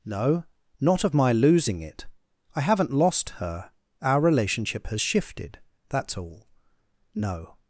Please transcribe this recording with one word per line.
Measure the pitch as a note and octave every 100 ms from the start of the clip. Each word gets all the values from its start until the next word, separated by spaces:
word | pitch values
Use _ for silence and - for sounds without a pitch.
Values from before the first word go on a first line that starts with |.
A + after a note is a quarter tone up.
"No, | A2 G2+ B2 E3+ - _ _ _
not | C#3+ F#3
of | G3
my | C#3+ B2+
losing | A#2 C#3 E3+ - F2
it. | D#2 - - - _ _ _
I | -
haven't | D3 G#3 D3+
lost | C3+ F3+ - - -
her. | F2 E2+ - _ _ _
Our | C3+ C#3
relationship | E3 D3 G2+ - G#2+ G#2+ -
has | G#2+
shifted, | - G#3 - - - - - _ _
that's | C#3 - -
all." | E2+ D#2+ _ _ _ _ _ _ _
"No. | G#2+ G#2 E2+ E2 -